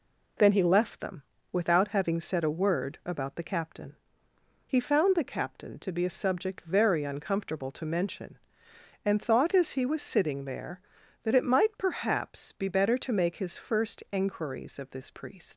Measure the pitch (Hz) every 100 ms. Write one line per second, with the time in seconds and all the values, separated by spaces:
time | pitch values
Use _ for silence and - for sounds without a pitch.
0 | _ _ _ - 202 196 175 190 226 -
1 | - 143 _ _ _ 180 175 170 208 208
2 | 185 165 - 175 165 160 196 147 135 -
3 | - 160 139 - 170 180 160 - 139 -
4 | _ _ _ _ _ _ _ 254 - 294
5 | 381 370 - 190 135 - - 127 - 170
6 | 175 - 196 180 185 - 165 190 220 165
7 | 143 143 - 202 - 156 131 - 156 165
8 | 196 - - - _ _ _ - - _
9 | 208 208 - 233 320 381 339 - 254 311
10 | - 226 156 139 139 123 120 180 _ _
11 | _ _ 220 240 - 254 427 - 381 -
12 | 220 139 - - - - 190 190 196 254
13 | - 208 175 - 175 - - 220 226 -
14 | - 196 196 - 151 135 135 - 135 131
15 | - - - 95 -